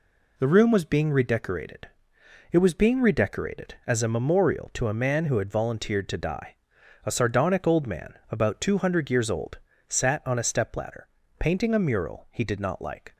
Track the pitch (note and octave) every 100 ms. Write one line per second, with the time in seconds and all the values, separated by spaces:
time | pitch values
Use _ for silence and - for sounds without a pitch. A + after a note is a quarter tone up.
0 | _ _ _ _ C3 F#3 A#3 A3 D#3 D3
1 | D#3 C#3 B2 A#2+ - F2 - - - _
2 | _ _ _ - - E3+ F#3 D3+ G#3+ C4
3 | A#3+ C#3+ G2+ - D#2+ - - - - A#2
4 | A2+ A#2 C3 F3+ E3 - - - A#2 A2
5 | C3 D3 E3 A#2 G2 G#2+ A2+ A2+ - G2+
6 | F#2+ F#2 E2 D2 - _ _ _ - -
7 | - - A#2+ B2 E3 F#3+ E3+ E3 C3 E2
8 | - - _ A2 A2 - - G3+ F#3 F3
9 | C#3+ B2 G#2+ E2+ - - _ _ _ -
10 | B2+ D3+ - A#2+ A2+ - A2 - - -
11 | - _ _ _ D3+ F#3 A#3 A3 E3 G#2+
12 | D2+ G#1+ - - A2 G2+ G2 - D2+ A#1+
13 | -